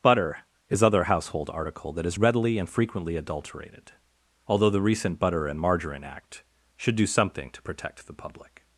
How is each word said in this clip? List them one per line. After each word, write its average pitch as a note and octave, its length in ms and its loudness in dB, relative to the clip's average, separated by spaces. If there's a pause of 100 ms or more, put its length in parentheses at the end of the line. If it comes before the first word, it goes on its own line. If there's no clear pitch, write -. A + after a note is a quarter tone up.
Butter A2 380 4 (280)
is G2+ 140 0
other G#2 220 6
household E2 480 -2
article D#2 420 -8
that E2 140 -4
is F2 120 -4
readily A#2 400 2
and G2 120 -4
frequently F2+ 480 -2
adulterated, - 760 -10 (560)
although G#2 240 4
the G2 100 0
recent G#2 380 0
Butter E2+ 300 0
and D2 100 -6
Margarine D#2+ 460 -2
Act - 400 -18 (320)
should A#2+ 180 -2
do G#2+ 100 2
something F#2 460 -2
to - 120 -20
protect - 440 -12
the D2+ 60 -20
public. - 520 -18 (140)